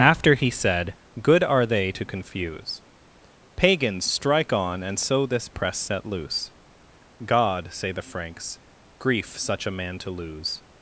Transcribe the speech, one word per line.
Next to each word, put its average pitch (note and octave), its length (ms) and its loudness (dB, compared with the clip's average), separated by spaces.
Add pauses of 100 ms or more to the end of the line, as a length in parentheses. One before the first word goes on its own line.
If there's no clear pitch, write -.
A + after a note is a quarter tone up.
After D3+ 320 6
he C3 160 2
said: F2+ 460 0 (260)
"Good E3+ 220 6
are B2+ 240 4
they G2+ 240 0
to G2 160 -6
confuse. - 760 -8 (760)
Pagans, C3+ 480 4
strike D3 480 0
on, F#2 280 0
and G2 160 -4
so C3+ 280 0
this B2 240 -4
press - 260 -4
set - 300 -4
loose!" F#2+ 460 -6 (720)
"God!" G2 480 2
say F#2+ 180 -4
the F2 100 -6
Franks, - 580 -10 (400)
"Grief, A#2+ 400 0
such - 260 -2
a G2 100 -2
man F2+ 220 -6
to F#2 140 -8
lose!" D#2+ 500 -8 (200)